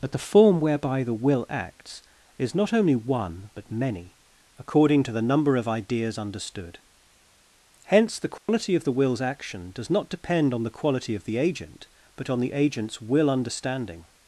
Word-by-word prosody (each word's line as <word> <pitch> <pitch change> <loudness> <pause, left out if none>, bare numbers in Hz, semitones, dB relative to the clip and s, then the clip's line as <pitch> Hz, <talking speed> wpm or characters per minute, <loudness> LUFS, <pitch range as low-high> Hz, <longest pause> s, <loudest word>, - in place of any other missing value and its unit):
But 130 0 -6
the - - -3
form 205 -4 +7
whereby 145 -4 0
the 120 -2 -3
will 125 +1 +1
acts - - -9 0.4
is 130 +4 -4
not 205 +4 +1
only 195 -11 +4
one, 110 -6 -4
but 105 +2 -17
many, 110 -7 -5 0.4
according 150 -2 +4
to 130 - -7
the 115 0 -3
number 140 +4 +3
of 120 -2 -1
ideas 115 0 -3
understood. 100 -4 -9 1.1
Hence 215 +3 +4
the - - -5
quality 215 -3 -2
of - - -4
the 140 - +1
will's 130 -1 +1
action 105 -9 -6
does 125 +6 -10
not 205 +3 +1
depend 170 -7 0
on 115 - -3
the 115 - -4
quality 130 -4 -2
of 105 - -9
the 110 +1 -5
agent, 170 +6 -3 0.3
but 135 0 -9
on 125 - 0
the 125 +2 -2
agent's 135 -7 -1
will 140 +7 +2
understanding. 125 -8 -4
130 Hz, 175 wpm, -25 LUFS, 115-150 Hz, 1.1 s, form